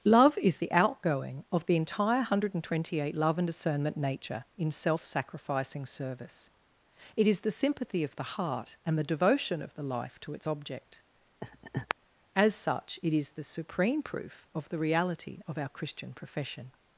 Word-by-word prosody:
Love 250 +7 +10
is 190 -5 +4
the 170 - -3
outgoing 165 -6 +3
of 170 -3 0
the 180 - +6
entire 205 +9 +3
one - - 0
hundred 200 -5 +1
twenty 165 0 -2
eight 150 -2 -1
Love 155 +1 +2
and 180 -1 +2
Discernment 155 -3 -1
nature 135 -5 -3
in 155 -2 0
self 160 +2 0
sacrificing 140 0 -3
service. 130 -1 -6 0.7
It 215 -1 +6
is 210 -4 +5
the 215 - +1
sympathy 245 - 0
of 145 - -8
the - - -6
heart - - -3
and 160 -1 +2
the 155 - +2
devotion 180 - +3
of - - -11
the 150 - -8
life 125 -2 -4
to 150 - -8
its - - -10
object. 150 -2 -6 1.3
As 210 +2 +7
such 210 - -2
it 165 -2 +1
is 150 -2 +1
the 155 - -9
supreme 185 - 0
proof - - -9
of 155 -2 -6
the 170 - -4
reality 165 +3 0
of 160 - -7
our 145 -2 -3
Christian 140 - -8
profession. 130 - -8
160 Hz, 175 wpm, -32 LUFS, 145-185 Hz, 1.3 s, Love